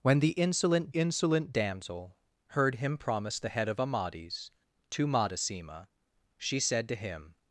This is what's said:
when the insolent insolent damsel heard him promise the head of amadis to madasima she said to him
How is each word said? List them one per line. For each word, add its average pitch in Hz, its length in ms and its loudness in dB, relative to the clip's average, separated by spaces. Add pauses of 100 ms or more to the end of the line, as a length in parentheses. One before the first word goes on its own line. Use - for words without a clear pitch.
when 135 180 6
the 156 120 4
insolent 175 600 2
insolent 160 640 2
damsel 92 640 -4 (320)
heard 135 280 2
him 139 220 -2
promise 107 420 -2
the 113 100 -4
head 110 180 0
of 110 120 -2
amadis 92 720 -4 (400)
to 147 160 2
madasima 92 800 -2 (500)
she - 220 -2
said 117 300 0
to 123 60 -2
him 85 400 -10 (160)